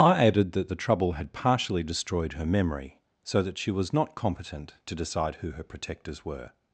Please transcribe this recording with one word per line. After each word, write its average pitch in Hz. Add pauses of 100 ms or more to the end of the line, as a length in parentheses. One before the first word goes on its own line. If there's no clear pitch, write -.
I 165
added 101
that 95
the 95
trouble 90
had 80
partially 110
destroyed 82
her 78
memory, 80 (220)
so 98
that 90
she -
was 95
not 151
competent 82 (140)
to 95
decide 80
who 82
her 78
protectors -
were. 65 (220)